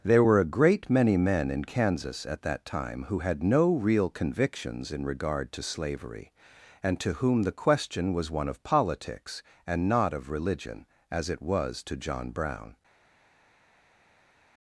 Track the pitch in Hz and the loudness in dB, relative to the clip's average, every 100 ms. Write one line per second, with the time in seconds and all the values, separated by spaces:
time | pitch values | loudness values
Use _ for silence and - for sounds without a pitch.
0 | 92 117 117 104 82 104 156 202 - 127 | 6 6 8 6 4 4 4 4 2 4
1 | 117 95 92 92 69 69 73 127 107 80 | 6 4 4 2 0 -2 -4 0 0 0
2 | 67 64 - 73 - 71 - 80 62 62 | -4 -10 -8 -6 -6 -6 -6 -6 -6 -8
3 | 69 95 92 76 85 139 175 165 104 110 | -4 -2 -2 0 2 4 4 2 2 2
4 | 90 - 80 65 135 - 64 60 65 73 | 2 -2 -4 0 -2 -4 -8 -8 -8 -6
5 | 69 67 78 73 65 - - - 76 67 | -6 -4 -4 -4 -6 -10 -10 -6 -6 -6
6 | 60 53 50 _ - - - - 98 92 | -10 -14 -16 _ -20 -20 -20 -6 -2 -2
7 | 101 85 127 123 92 - - 147 - - | -2 0 2 2 2 0 2 2 0 -4
8 | 92 85 80 78 71 65 - 151 101 76 | -2 -2 -2 -2 -4 -6 0 2 2 -4
9 | - 53 - - _ _ - 85 92 117 | -8 -12 -14 -16 _ _ -4 0 2 2
10 | 95 73 65 76 85 85 60 52 - _ | 2 -2 -6 -4 -2 -4 -6 -14 -16 _
11 | _ 85 82 80 78 95 65 62 - 71 | _ -4 -4 -6 -2 0 -2 -6 -8 -8
12 | 78 65 62 62 78 55 55 - _ _ | -6 -6 -6 -4 -4 -6 -12 -20 _ _
13 | _ _ _ _ _ _ _ _ _ _ | _ _ _ _ _ _ _ _ _ _
14 | _ _ _ _ _ _ | _ _ _ _ _ _